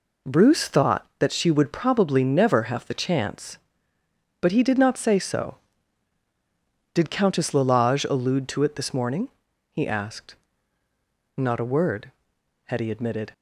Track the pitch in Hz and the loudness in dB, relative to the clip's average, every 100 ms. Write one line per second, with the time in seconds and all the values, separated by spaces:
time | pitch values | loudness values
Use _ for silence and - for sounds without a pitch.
0 | _ _ 139 139 240 339 - 147 139 101 | _ _ -2 6 6 4 2 2 2 0
1 | - _ 139 - 175 151 147 - 247 240 | -4 _ -2 0 0 2 0 0 0 2
2 | 165 131 131 143 220 127 113 117 - - | 2 2 2 2 4 2 0 -8 -8 -8
3 | - 165 101 - - - _ _ _ _ | -2 -2 -2 -6 -18 -20 _ _ _ _
4 | _ _ _ _ 180 208 254 262 262 254 | _ _ _ _ 0 2 2 2 2 0
5 | - 196 - - - - _ _ _ _ | 0 0 0 -6 -6 -12 _ _ _ _
6 | _ _ _ _ _ _ _ _ _ - | _ _ _ _ _ _ _ _ _ -2
7 | 156 - 196 185 160 143 131 123 120 143 | -2 0 0 0 0 0 4 4 4 0
8 | - 135 123 135 131 - 147 143 - 127 | -2 -2 0 -2 -4 -2 -2 -2 -6 -4
9 | 120 147 254 _ _ _ _ - 143 107 | -4 -4 -8 _ _ _ _ -6 -4 -4
10 | 104 - - - _ _ _ _ _ _ | -6 -14 -20 -20 _ _ _ _ _ _
11 | _ _ _ - 131 117 120 139 175 104 | _ _ _ -6 -4 -2 -2 -2 -2 -4
12 | - _ _ _ _ _ - 120 113 107 | -10 _ _ _ _ _ -8 -6 -4 -4
13 | 117 110 110 _ | -6 -6 -8 _